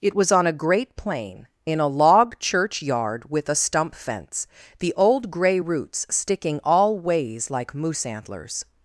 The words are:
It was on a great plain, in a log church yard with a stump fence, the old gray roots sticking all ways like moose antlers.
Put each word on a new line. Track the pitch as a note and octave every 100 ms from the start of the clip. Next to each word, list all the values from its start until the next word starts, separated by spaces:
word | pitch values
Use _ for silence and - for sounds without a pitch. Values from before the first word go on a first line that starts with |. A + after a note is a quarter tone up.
It | G3+
was | G3 F#3+
on | F#3+ F3
a |
great | D3+ D#3 F#3+ C4
plain, | - D#3 D3 G2+ F#2+ - _
in | - D#3
a | D3
log | C#3 D3+ G3 A#3+ -
church | - F#3 G#3 -
yard | C#3+ A#2+ A2 A#2 B2+
with | D3+ D3
a | D3
stump | - D#3+ D#3+ -
fence, | - G#2+ C#2 - - - - _
the | F3
old | - G3 C4 A#3
gray | E3+ F#3 F#3+
roots | E3+ D#3+ F2 - -
sticking | - - G3 E3 D3+
all | D3+ F3 G#3 G#3
ways | E3+ E3+ B2 A2+ -
like | C3 B2
moose | C#3 D#3+ D3+ B2+
antlers. | G#2+ A2 G2 - - - _